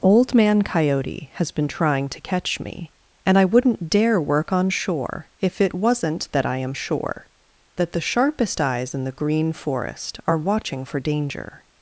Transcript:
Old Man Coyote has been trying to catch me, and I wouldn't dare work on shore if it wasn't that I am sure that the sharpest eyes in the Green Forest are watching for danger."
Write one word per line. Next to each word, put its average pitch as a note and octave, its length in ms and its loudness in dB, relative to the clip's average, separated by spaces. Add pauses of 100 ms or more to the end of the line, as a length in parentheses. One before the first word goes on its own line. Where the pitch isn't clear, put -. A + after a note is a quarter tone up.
Old A3 300 6
Man G#3 300 6
Coyote C#3+ 680 0
has - 180 -2
been D3+ 160 -2
trying C#3 420 0
to - 120 -12
catch - 380 -4
me, - 320 -10 (320)
and F#3 140 4
I G3 80 6
wouldn't G#3+ 440 2
dare A3 300 4
work D3 320 0
on F#3 200 2
shore - 580 -4 (100)
if - 220 0
it G3 140 2
wasn't F3+ 560 0
that C3+ 140 0
I B2+ 120 -2
am C3 160 -4
sure - 560 -6 (480)
that F3 160 -2
the E3+ 100 -2
sharpest B3+ 600 0
eyes B2+ 340 -2
in C3+ 100 -4
the C3 80 -4
Green D#3 400 0
Forest - 760 -6
are E3 120 2
watching D#3 460 -4
for C#3 160 -6
danger." D3 640 -4 (180)